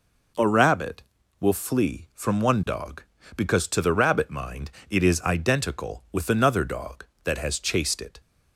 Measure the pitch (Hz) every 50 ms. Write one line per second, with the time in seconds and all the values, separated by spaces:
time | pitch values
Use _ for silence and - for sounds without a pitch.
0 | _ _ _ _ _ _ _ - 117 107 107 113 123 156 151 90 73 - - -
1 | - _ _ _ _ _ _ _ 98 101 98 - - - 135 127 107 76 64 -
2 | - _ _ - - 113 104 104 110 123 127 107 87 - 60 - - - - -
3 | - _ _ _ - - - - 107 92 113 90 - - - 104 80 87 82 98
4 | 123 156 156 - - - 76 69 64 62 62 65 71 - - - - - 101 95
5 | 90 90 85 82 - 90 87 85 80 - 127 143 - 85 73 - - 52 52 -
6 | _ _ - 95 87 - 113 110 127 139 120 95 69 64 64 - - - - _
7 | - _ _ _ _ 82 76 - - 73 - - - - - 92 80 - - -
8 | - - _ - _ _ _ _ _ _ _